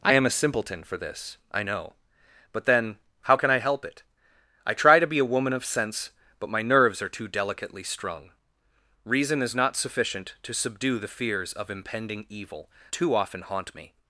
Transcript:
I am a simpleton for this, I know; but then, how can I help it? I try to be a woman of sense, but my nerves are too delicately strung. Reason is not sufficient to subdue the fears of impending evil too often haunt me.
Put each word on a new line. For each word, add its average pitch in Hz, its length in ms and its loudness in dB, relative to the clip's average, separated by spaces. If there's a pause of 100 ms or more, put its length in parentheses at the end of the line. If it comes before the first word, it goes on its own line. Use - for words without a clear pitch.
I 127 100 6
am 135 120 6
a 123 60 2
simpleton 110 520 -2
for - 140 -8
this, - 400 -10 (140)
I 104 100 -2
know; 101 320 -6 (600)
but 110 120 -4
then, 113 320 4 (240)
how 131 160 6
can 135 140 2
I 131 80 4
help 139 260 -2
it? - 160 -16 (640)
I 107 80 -2
try 151 240 8
to 170 80 6
be 151 140 0
a 123 140 4
woman 131 200 2
of 127 120 -4
sense, 110 440 -4 (300)
but 104 100 -6
my 110 140 -2
nerves 120 400 4
are 95 60 -6
too - 180 -10
delicately 98 560 -4
strung. 82 480 -8 (760)
Reason 135 380 0
is 113 100 -4
not 127 220 0
sufficient - 680 -4
to 117 140 -10
subdue 123 420 -2
the 101 100 -4
fears 104 460 -4
of 101 160 -8
impending 107 600 -8
evil 95 380 -12 (240)
too 165 220 0
often 98 280 0
haunt 95 340 -8
me. 78 200 -20 (140)